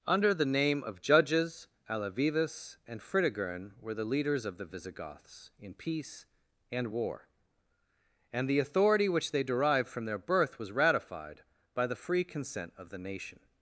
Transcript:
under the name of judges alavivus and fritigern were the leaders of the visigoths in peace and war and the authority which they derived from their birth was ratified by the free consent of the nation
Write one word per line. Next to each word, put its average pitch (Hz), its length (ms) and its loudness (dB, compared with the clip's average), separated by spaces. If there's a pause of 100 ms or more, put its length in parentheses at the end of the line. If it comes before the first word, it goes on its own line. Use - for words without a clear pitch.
under 202 260 4
the 160 140 2
name 139 360 2
of 104 200 -8
judges 160 680 4 (220)
alavivus 127 880 -2 (100)
and 113 140 -10
fritigern 101 800 -2
were 110 140 -6
the 110 100 -4
leaders 139 400 0
of 92 120 -6
the 98 80 -8
visigoths 85 960 -12
in 95 160 -14
peace - 500 -8 (460)
and 120 220 -4
war 104 360 -4 (1040)
and 127 160 -2
the 139 120 4
authority 202 500 4
which 170 220 0
they 139 100 2
derived 131 460 2
from 117 180 -6
their 107 140 -4
birth 170 400 0
was 101 120 -6
ratified 107 720 0 (320)
by 123 140 0
the 120 80 -4
free 180 280 -2
consent 117 540 -8
of 87 120 -14
the 95 100 -10
nation 95 400 -10 (220)